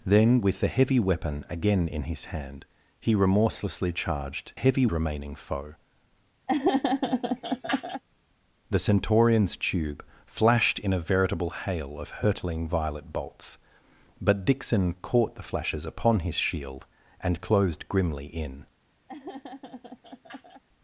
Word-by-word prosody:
Then, 110 +5 +6
with 95 -2 0
the - - +3
heavy 130 0 +3
weapon 85 -8 -1
again 90 0 +1
in 75 -2 -5
his 80 +3 -4
hand, 70 -2 -9 0.3
he 115 - +1
remorselessly 100 -2 +2
charged 70 -6 -4
heavy 130 -1 +3
remaining 75 -3 -3
foe. 75 +2 -8 3.0
The - - +3
Centaurian's 110 0 +5
tube 75 -5 -2 0.2
flashed 115 +1 +4
in 95 -2 -1
a 95 - +1
veritable 90 0 0
hail 75 -7 -6
of 75 - -9
hurtling 85 -5 -2
violet 80 -3 -3
bolts, - - -7 0.6
but 100 -2 +2
Dixon 105 -10 +2
caught 115 +5 0
the - - -13
flashes 75 0 -4
upon 110 +5 +1
his 85 -1 -4
shield 70 -2 -2 0.3
and 90 -1 -1
closed 100 -7 +1
grimly 80 -7 -1
in. 75 -4 -8
90 Hz, 110 wpm, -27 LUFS, 75-105 Hz, 3.0 s, Then